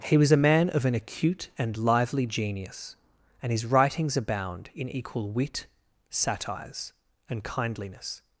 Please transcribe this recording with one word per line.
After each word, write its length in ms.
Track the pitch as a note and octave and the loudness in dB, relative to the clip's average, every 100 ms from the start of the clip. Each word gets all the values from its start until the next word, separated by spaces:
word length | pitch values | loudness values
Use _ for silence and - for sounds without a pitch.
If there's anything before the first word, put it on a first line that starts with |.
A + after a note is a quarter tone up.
He 140 | - D3+ | 4 6
was 140 | C#3+ | 8
a 60 | D3 | 6
man 320 | D3 D#3 F3 | 6 6 4
of 160 | C#3+ | 2
an 100 | B2+ | 0
acute 540 | A#2+ - - E3 F#3 - - | 0 -4 -2 0 0 -10 -6
and 200 | A#2 A2 | -4 0
lively 480 | A#2 A#2+ B2 C#3 | 2 4 2 0
genius, 720 | A#2+ A2 G#2 G2 F#2+ - - - _ _ _ _ | -2 -2 -4 -4 -10 -12 -16 -18 _ _ _ _
and 100 | A#2+ | -2
his 140 | A2+ | -2
writings 520 | A#2 C3 C#3 - D#3 C3+ | 4 4 4 2 -2 -2
abound 520 | A2 G#2 F#2+ F2 - | -2 -4 -4 -8 -12
in 160 | - B2+ | -10 -8
equal 420 | C3 - B2+ G#2 | -6 -6 -6 -2
wit, 360 | A2 D3 - - _ _ _ _ | -2 -2 -6 -12 _ _ _ _
satires, 840 | - - G2+ - F2+ - - - _ _ _ _ | -4 -2 -2 -6 -8 -10 -12 -14 _ _ _ _
and 140 | A#2 | -8
kindliness. 800 | - - A#2 A2 G2+ F#2 - - _ _ | -6 -4 -4 -4 -10 -10 -14 -14 _ _